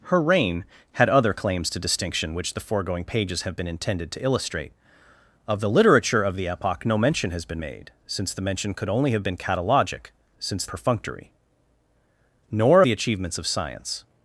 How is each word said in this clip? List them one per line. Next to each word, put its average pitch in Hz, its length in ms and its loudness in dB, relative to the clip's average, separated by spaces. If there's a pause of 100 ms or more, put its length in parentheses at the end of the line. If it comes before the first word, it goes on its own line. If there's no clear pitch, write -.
Her 180 180 2
reign 139 440 2 (280)
had 120 160 6
other 113 240 4
claims 92 380 -2
to - 80 -6
distinction 85 540 -4
which 87 200 -4
the - 60 -6
foregoing 92 460 -4
pages 92 380 -2
have 90 120 -6
been 87 120 -6
intended 85 440 -4
to - 120 -10
illustrate. 113 500 -4 (720)
Of 107 120 -2
the 107 100 -2
literature 127 540 6
of 98 120 0
the 95 120 -4
epoch 90 380 -4
no 110 120 2
mention 117 340 0
has 85 140 -6
been 82 160 -8
made, 67 320 -12 (160)
since - 260 -6
the - 80 -8
mention 95 340 -2
could 95 140 -4
only 127 220 2
have 107 120 0
been 92 140 -2
catalogic 95 760 0 (260)
since - 280 -6
perfunctory. - 640 -4 (1200)
Nor 127 320 6
the 123 100 6
achievements 95 460 -2
of 85 80 -6
science. - 580 -6 (200)